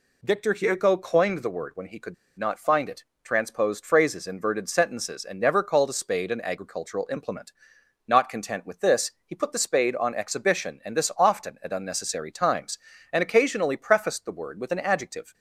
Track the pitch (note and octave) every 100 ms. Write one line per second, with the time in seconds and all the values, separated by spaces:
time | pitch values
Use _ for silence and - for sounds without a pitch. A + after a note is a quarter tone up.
0 | _ _ - G3+ A3 G3 F#3+ F#3 G3+ F#3
1 | - E3 G3 F3 A#2+ F2 C#2+ - F#2 A2
2 | G#2+ F2+ _ - G#2+ G2+ - D3+ A#2+ -
3 | _ _ - A2 A2 - G#2+ G#2 - D#3+
4 | D#3 F#2+ F#2+ F#2+ G#2+ G#2+ F#2+ - F3 A#2+
5 | - D2+ - F#2+ A#2+ F#3 - D3+ C#3 -
6 | - F#2 F#2 A#2 F#2 F2+ F#2+ F2 E2 G2+
7 | - - - F2+ - _ - _ _ _
8 | - A#2+ - A2+ G2 G2+ F#2 - G3 B2
9 | - _ _ F3+ C#4+ A#3+ - C#3+ B2 B2
10 | A#2+ A2+ G#2 B2+ F#3+ F#3 F2+ C#2+ G#2 A#2+
11 | - - F#3+ - F2+ - - F#2+ F#2+ E2+
12 | - F2 D#2 - F3 G2 - - - -
13 | _ D#3+ F3+ A3+ C#4 A3+ D#3 C3+ - -
14 | F#3+ - - E2+ D#2 F3+ B2+ F3+ F#3+ F#3
15 | A#2+ - - _